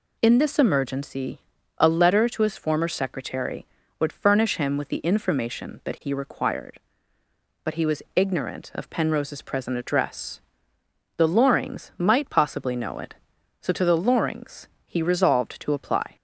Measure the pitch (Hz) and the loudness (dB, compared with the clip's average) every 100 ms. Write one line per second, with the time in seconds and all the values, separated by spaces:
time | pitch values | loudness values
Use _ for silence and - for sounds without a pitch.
0 | _ _ 226 240 294 - 240 139 135 139 | _ _ 4 4 4 4 4 4 0 -4
1 | 143 135 135 151 _ _ _ _ 165 165 | -6 -6 -6 -8 _ _ _ _ 2 6
2 | 175 202 233 - 214 - 156 156 165 - | 4 4 0 0 -2 -2 -2 -2 -2 -4
3 | 135 135 - 131 127 123 - _ _ _ | -6 -6 -8 -6 -6 -8 -14 _ _ _
4 | 160 - 202 208 220 - 143 143 147 - | -4 0 2 4 0 -2 -2 -2 -4 -4
5 | 165 208 - 143 117 - 90 - - - | -2 0 0 -2 -4 -8 -12 -10 -8 -6
6 | 139 139 135 - 123 64 58 - _ _ | -6 -6 -8 -4 -2 -2 -8 -20 _ _
7 | _ _ _ _ _ _ - 151 156 151 | _ _ _ _ _ _ -6 -2 -2 -2
8 | - - 190 175 107 85 - - - - | -2 0 0 0 -4 -8 -10 -10 -8 -2
9 | 160 151 143 139 - 135 127 123 - 143 | 0 0 -2 -10 -6 -6 -4 -6 0 0
10 | 135 - - - _ _ _ _ _ _ | 0 -8 -14 -14 _ _ _ _ _ _
11 | _ - 160 190 269 160 - - - - | _ 0 2 4 4 2 -2 -10 -14 -2
12 | 180 247 285 - 147 143 131 123 104 55 | 0 0 2 0 0 -2 -4 -4 -4 -6
13 | - - _ _ _ _ - 170 175 165 | -12 -16 _ _ _ _ -4 0 2 2
14 | 202 254 135 - - - - _ _ 170 | 2 2 0 -6 -14 -20 -20 _ _ -2
15 | 160 175 175 127 123 - - 143 - 110 | 0 2 4 4 0 -6 -4 -4 0 -2
16 | - _ | -2 _